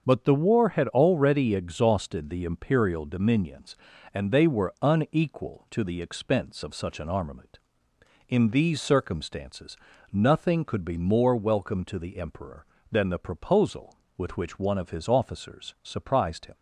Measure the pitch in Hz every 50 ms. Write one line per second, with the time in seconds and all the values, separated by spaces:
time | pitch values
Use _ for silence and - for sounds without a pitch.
0 | _ 127 127 - _ - 139 143 160 190 226 233 233 190 - 170 139 113 - 123
1 | 151 180 185 147 139 139 147 143 135 113 101 95 90 87 82 - 120 113 107 95
2 | - - - 85 76 73 87 90 87 85 85 - - - 135 127 110 95 85 80
3 | 76 73 80 90 98 113 117 110 90 73 67 65 - - - _ _ - - -
4 | - - _ 98 101 101 120 139 165 170 135 107 95 85 - _ - 139 160 160
5 | 147 - - 156 165 143 - - - - - - _ _ - 120 110 90 87 87
6 | 85 - - - - - 131 117 78 - - - - 76 - - - 87 - -
7 | 82 80 92 98 85 73 67 64 - _ - _ _ _ _ _ _ _ _ _
8 | _ _ _ _ _ _ 127 123 117 110 107 139 160 170 160 131 - - 147 135
9 | - - 95 78 73 - - 80 69 65 - - 80 - - _ - - - _
10 | - _ - 98 107 131 156 - - 180 170 165 156 - - 104 82 82 85 85
11 | 85 92 107 117 120 127 123 117 98 110 110 101 92 - 107 92 87 - - 90
12 | 82 90 - 92 87 78 _ - - 67 65 - - _ _ _ _ _ - 107
13 | 98 92 87 85 - - 87 - - - 180 214 190 - - - - - _ _
14 | _ _ _ - 92 85 - - 113 85 - - 95 98 101 98 92 - - 82
15 | 80 - 120 135 117 - - - - - - - - - _ _ _ - - -
16 | _ - 135 131 101 87 82 - - - - _